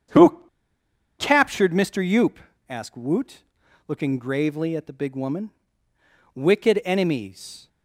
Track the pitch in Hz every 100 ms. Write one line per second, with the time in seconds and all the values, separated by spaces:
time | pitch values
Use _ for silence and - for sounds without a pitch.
0 | _ 277 339 - _ _ _ _ _ _
1 | _ _ - 294 262 - 190 170 196 -
2 | 180 220 233 - - _ _ 120 - 131
3 | 123 190 - - _ _ _ _ - 147
4 | 143 131 120 135 151 147 160 160 147 135
5 | 143 131 135 165 214 _ _ _ _ _
6 | _ _ _ - 147 202 233 202 185 190
7 | 180 135 98 95 - - _ _